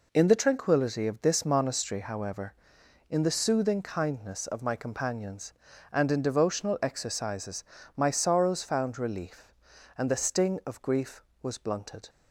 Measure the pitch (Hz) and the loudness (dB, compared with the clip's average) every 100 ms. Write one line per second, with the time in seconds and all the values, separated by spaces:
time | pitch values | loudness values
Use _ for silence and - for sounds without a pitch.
0 | _ 156 175 226 277 262 - 151 127 113 | _ 4 6 6 6 2 4 4 4 0
1 | 110 107 156 165 151 139 131 123 - 101 | -2 2 0 2 2 2 2 -4 -4 -6
2 | 101 107 101 98 101 _ _ _ - _ | -6 -6 -6 -6 -10 _ _ _ -20 _
3 | _ 156 160 - - 220 208 202 - - | _ 0 0 2 2 2 2 0 -2 -2
4 | 156 131 104 95 - 113 123 117 - 110 | -2 -2 -8 -10 -6 -4 -2 -4 -6 -4
5 | 127 117 101 98 - _ - - - - | -4 -4 -8 -10 -14 _ -20 -20 -4 0
6 | 143 143 139 135 175 - 202 202 131 - | 2 2 2 4 2 2 -4 -2 -2 -4
7 | 120 - 110 98 98 90 - - - - | -8 -6 -4 -6 -8 -12 -14 -20 -16 -2
8 | 143 - 175 175 180 180 - 139 127 120 | 0 2 2 4 2 0 -2 -2 -2 -4
9 | 120 98 87 - - _ _ - - - | -4 -4 -8 -14 -20 _ _ -20 -18 -4
10 | 131 131 - - 185 190 - - - 131 | 0 0 0 2 2 0 -8 -8 -2 0
11 | 131 - _ _ 131 - 110 104 104 107 | -2 -12 _ _ -8 -6 -4 -4 -4 -16
12 | - _ _ | -16 _ _